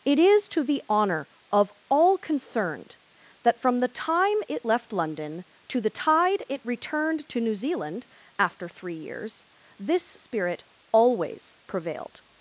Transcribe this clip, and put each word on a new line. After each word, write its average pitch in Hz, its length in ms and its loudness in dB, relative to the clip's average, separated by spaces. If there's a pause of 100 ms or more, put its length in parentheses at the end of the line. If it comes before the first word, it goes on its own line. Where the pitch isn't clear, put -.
It 277 140 2
is 403 320 6
to 311 140 0
the 277 260 0
honour 196 380 2 (240)
of 202 220 2 (160)
all 339 280 4
concerned 208 800 -4 (460)
that - 180 2
from 247 200 2
the 247 80 0
time 370 580 0
it - 180 -6
left 233 280 0
London 156 520 -4 (240)
to 254 120 -2
the 202 100 -2
tide 349 580 2
it - 160 -6
returned 302 640 -4
to 240 120 -2
New 220 140 0
Zealand 202 520 -4 (320)
after 175 300 -2
three 175 260 -10
years, 156 500 -10 (340)
this 302 260 0
spirit - 600 -6 (280)
always 226 640 2 (100)
prevailed. - 540 -8 (200)